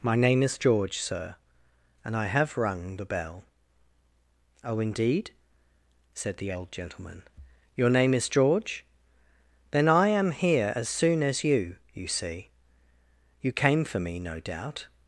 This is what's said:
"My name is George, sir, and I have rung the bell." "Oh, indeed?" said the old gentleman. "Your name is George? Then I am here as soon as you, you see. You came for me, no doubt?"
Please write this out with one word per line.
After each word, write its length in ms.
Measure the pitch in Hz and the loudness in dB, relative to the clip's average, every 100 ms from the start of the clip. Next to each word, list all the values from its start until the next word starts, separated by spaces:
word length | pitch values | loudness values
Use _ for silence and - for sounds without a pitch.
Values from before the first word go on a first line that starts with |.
"My 120 | 120 | 2
name 280 | 117 123 127 | 4 4 4
is 140 | 135 - | 2 2
George, 420 | 135 107 95 - | 2 4 0 -6
sir, 360 | - 90 87 - _ _ _ _ _ _ | -6 -8 -8 -14 _ _ _ _ _ _
and 120 | 113 | -6
I 100 | 113 101 | -4 0
have 300 | 127 151 - | 0 0 0
rung 400 | 110 90 90 95 | -2 -2 -8 -10
the 80 | |
bell." 400 | 98 92 80 87 _ _ _ _ _ _ _ _ _ _ _ _ | -6 -6 -6 -12 _ _ _ _ _ _ _ _ _ _ _ _
"Oh, 160 | 123 110 | -6 -2
indeed?" 520 | 110 104 113 165 - _ _ _ _ _ _ _ _ | -2 0 2 0 -4 _ _ _ _ _ _ _ _
said 240 | - 104 92 | -10 -8 -6
the 140 | 98 | -6
old 200 | 90 90 | -6 -8
gentleman. 520 | - 85 - 90 85 _ - - _ _ | -10 -12 -12 -16 -16 _ -20 -20 _ _
"Your 140 | - 123 | 0 4
name 240 | 127 131 | 4 4
is 160 | 127 - | 2 2
George? 560 | 143 135 185 - - _ _ _ _ _ _ _ _ _ | 4 4 2 -2 -12 _ _ _ _ _ _ _ _ _
Then 160 | 147 156 | 2 6
I 220 | 165 202 | 6 4
am 220 | 208 190 | 2 0
here 440 | 143 180 147 104 | 0 2 2 2
as 140 | 117 120 | -2 -6
soon 340 | - 165 165 | 0 2 2
as 200 | 143 135 | 0 0
you, 340 | 156 135 87 90 _ | 2 2 0 -10 _
you 140 | - 92 | -12 -6
see. 420 | - 87 85 - _ _ _ _ _ _ _ _ _ | -6 -6 -10 -14 _ _ _ _ _ _ _ _ _
You 120 | 135 | -4
came 320 | - 143 151 | 2 2 2
for 140 | 151 101 | 0 -2
me, 200 | 87 87 | -4 -6
no 220 | 87 80 | -8 -8
doubt?" 460 | - 82 123 - - _ | -8 -8 -8 -12 -16 _